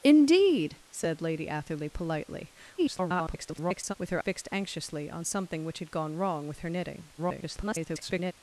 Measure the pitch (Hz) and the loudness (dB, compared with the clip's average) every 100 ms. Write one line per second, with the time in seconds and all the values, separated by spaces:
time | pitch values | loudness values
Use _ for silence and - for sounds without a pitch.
0 | 277 302 285 359 392 277 151 - - - | 10 10 10 8 8 6 0 -4 -14 -4
1 | 170 160 165 160 156 151 - 156 147 - | -2 0 -2 -2 -4 -6 -4 -6 -4 -4
2 | 165 160 - - - - - - 330 - | -2 -2 -4 -10 -12 -18 -14 0 0 2
3 | 180 180 160 - - 147 170 190 - 196 | 0 0 -2 -4 -8 -4 -2 -2 -6 -6
4 | 180 175 - 185 - 196 196 160 - 151 | -2 0 0 -4 -4 -4 -4 -6 -6 -6
5 | 147 165 170 202 185 160 160 - 165 165 | -6 -6 -4 -4 -4 -4 -6 -8 -6 -4
6 | 156 156 196 156 147 151 170 180 165 - | -4 -2 -2 -2 -6 -6 -4 -4 -6 -10
7 | 160 - 175 - 165 - 202 190 160 160 | -16 -4 -4 -4 -8 -6 -4 -4 -4 -6
8 | - 185 180 - | -4 -2 -2 -4